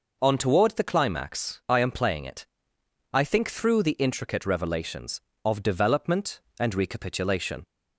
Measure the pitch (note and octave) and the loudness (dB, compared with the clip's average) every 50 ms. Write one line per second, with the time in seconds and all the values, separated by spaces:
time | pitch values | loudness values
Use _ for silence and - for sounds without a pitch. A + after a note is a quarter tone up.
0 | _ _ _ _ C3 C3+ C3+ B2+ - C3 B2+ F3 G#3 A3+ - - G3 - - E3+ | _ _ _ _ 2 2 2 2 2 4 6 6 6 4 2 -2 -4 0 2 2
1 | C#3+ A2+ E2+ C#2 C2 - - - - - - - _ - B2 B2 B2 B2+ - - | 2 2 0 -4 -6 -8 -8 -10 -10 -10 -12 -12 _ 0 2 2 2 0 0 0
2 | B2 G#2+ E2 D2+ C2+ C2+ - - - _ _ _ _ _ _ _ _ _ _ _ | 0 0 0 -2 -6 -10 -12 -14 -20 _ _ _ _ _ _ _ _ _ _ _
3 | _ _ - C3+ D3 - - G#3+ A3+ - - - - A3+ A#3 A3 F#3 D#3 - - | _ _ 0 0 0 2 0 0 0 -2 -6 -2 2 2 4 4 2 2 0 2
4 | C3+ C3 - - - - - G2 - G2 F#2 E2 F2 E2 E2 E2 E2 - - C#2+ | 0 0 0 -4 -6 -4 -4 -4 0 0 0 0 0 -2 -2 -2 -4 -6 -8 -10
5 | A#1 A#1 - - _ _ _ _ _ A2 A2 G#2+ G2+ A2 F#2+ F2 G#2 G#2+ C3+ D3 | -10 -10 -12 -14 _ _ _ _ _ -2 -2 0 0 -2 2 2 4 4 4 2
6 | _ - E3+ G3 G3+ - - - _ _ _ - A#2 A#2 G2 F#2+ F#2+ - - - | _ 0 -2 -2 -2 -6 -12 -14 _ _ _ -2 -2 0 2 0 0 -2 -4 -8
7 | - F#2 - - F2+ F#2+ G2 F2 - - D2+ C2 D#2+ _ _ _ _ _ _ | -8 -8 -4 -2 0 0 0 -2 -2 -6 -8 -8 -10 _ _ _ _ _ _